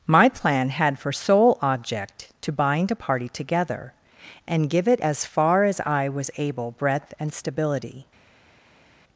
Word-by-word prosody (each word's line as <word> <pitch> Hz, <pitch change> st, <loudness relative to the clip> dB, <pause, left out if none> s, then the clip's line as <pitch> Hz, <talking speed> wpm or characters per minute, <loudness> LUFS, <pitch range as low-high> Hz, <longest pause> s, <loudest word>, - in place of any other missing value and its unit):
"My 160 Hz, +10 st, +8 dB
plan 135 Hz, -, 0 dB
had 145 Hz, -1 st, +1 dB
for 140 Hz, -, -5 dB
sole 210 Hz, -, +5 dB
object 120 Hz, -6 st, -3 dB
to 160 Hz, -, -4 dB
bind 145 Hz, +5 st, +1 dB
a 230 Hz, -, -1 dB
party 130 Hz, -9 st, -3 dB
together, 170 Hz, +6 st, -4 dB, 0.5 s
and 160 Hz, -4 st, 0 dB
give 175 Hz, +8 st, +1 dB
it 245 Hz, 0 st, +5 dB
as 150 Hz, -3 st, -1 dB
far 170 Hz, +6 st, +3 dB
as 195 Hz, -3 st, +1 dB
I 145 Hz, -2 st, 0 dB
was 140 Hz, 0 st, -5 dB
able 135 Hz, -5 st, -4 dB
breadth 140 Hz, +4 st, -3 dB
and 150 Hz, -1 st, -6 dB
stability. 135 Hz, -3 st, -5 dB
145 Hz, 150 wpm, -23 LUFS, 135-170 Hz, 0.5 s, My